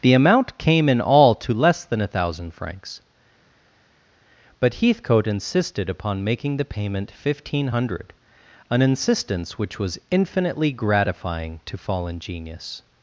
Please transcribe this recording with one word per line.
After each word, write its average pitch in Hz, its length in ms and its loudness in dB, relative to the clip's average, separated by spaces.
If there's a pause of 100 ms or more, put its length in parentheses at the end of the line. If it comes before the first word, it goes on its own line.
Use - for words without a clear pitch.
The 127 120 6
amount 180 440 4
came 160 320 2
in 123 100 2
all 131 360 6
to - 180 -4
less 151 320 2
than 107 160 -2
a 101 60 0
thousand 85 480 -4
francs, 90 460 -14 (1600)
but 123 160 2
Heathcote 127 500 2
insisted 104 640 -4
upon 98 340 -4
making 123 340 -4
the 139 80 -4
payment 101 460 -6
fifteen 143 580 -4
hundred, 120 480 -4 (560)
an 123 100 2
insistence 131 760 0
which 101 200 -6
was 95 200 -4 (100)
infinitely 180 640 0
gratifying 95 960 -2
to - 100 -10
fallen 87 420 -6
genius. 82 640 -12 (220)